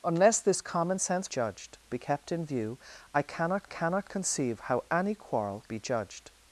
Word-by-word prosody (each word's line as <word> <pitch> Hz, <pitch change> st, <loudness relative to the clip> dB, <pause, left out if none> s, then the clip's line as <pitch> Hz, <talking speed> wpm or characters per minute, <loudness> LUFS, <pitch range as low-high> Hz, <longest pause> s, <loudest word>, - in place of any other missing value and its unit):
Unless 185 Hz, +6 st, +7 dB
this 185 Hz, -3 st, +4 dB
common 175 Hz, +2 st, 0 dB
sense 185 Hz, 0 st, +1 dB
judged 110 Hz, -5 st, -4 dB
be 125 Hz, -, -5 dB
kept 145 Hz, +5 st, -3 dB
in 170 Hz, -1 st, -1 dB
view, 125 Hz, -5 st, -4 dB, 0.4 s
I 145 Hz, -, +5 dB
cannot 170 Hz, +7 st, -2 dB
cannot 190 Hz, +4 st, -1 dB
conceive 140 Hz, -, 0 dB
how 125 Hz, -1 st, 0 dB
any 185 Hz, +6 st, +3 dB
quarrel 105 Hz, -, -3 dB
be 110 Hz, 0 st, -6 dB
judged. -, -, -4 dB
165 Hz, 165 wpm, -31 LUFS, 125-190 Hz, 0.4 s, Unless